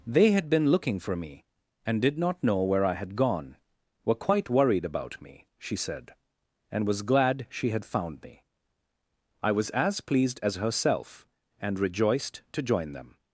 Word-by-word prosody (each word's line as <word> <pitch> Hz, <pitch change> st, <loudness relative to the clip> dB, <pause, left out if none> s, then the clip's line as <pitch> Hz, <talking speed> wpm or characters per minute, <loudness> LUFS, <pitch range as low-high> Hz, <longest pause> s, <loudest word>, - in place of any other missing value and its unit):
They 205 Hz, -, +6 dB
had 195 Hz, -6 st, +2 dB
been 155 Hz, -3 st, +4 dB
looking 130 Hz, -, +1 dB
for 95 Hz, +2 st, -4 dB
me, 80 Hz, -5 st, -10 dB, 0.4 s
and 110 Hz, -1 st, 0 dB
did 140 Hz, +4 st, +2 dB
not 180 Hz, +1 st, -1 dB
know 95 Hz, -2 st, +2 dB
where 95 Hz, +1 st, +2 dB
I 90 Hz, -2 st, +1 dB
had 100 Hz, +1 st, -9 dB
gone, 90 Hz, -, -1 dB, 0.5 s
were 115 Hz, -, +3 dB
quite 200 Hz, -, 0 dB
worried 125 Hz, -8 st, +4 dB
about 85 Hz, -, -7 dB
me, -, -, -21 dB
she -, -, -6 dB
said, -, -, -6 dB, 0.6 s
and 105 Hz, 0 st, -1 dB
was 105 Hz, 0 st, 0 dB
glad 130 Hz, +3 st, +3 dB
she 125 Hz, -, -2 dB
had 110 Hz, -2 st, -3 dB
found 80 Hz, -5 st, -5 dB
me. -, -, -19 dB, 1.0 s
I 105 Hz, -, +3 dB
was 105 Hz, 0 st, 0 dB
as 200 Hz, +1 st, 0 dB
pleased 130 Hz, -2 st, +1 dB
as 105 Hz, -2 st, 0 dB
herself, 110 Hz, +4 st, -1 dB, 0.3 s
and 100 Hz, -1 st, -3 dB
rejoiced 105 Hz, +7 st, 0 dB
to 150 Hz, -, -2 dB
join 100 Hz, -, -1 dB
them. 65 Hz, -3 st, -16 dB
110 Hz, 175 wpm, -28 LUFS, 95-135 Hz, 1.0 s, They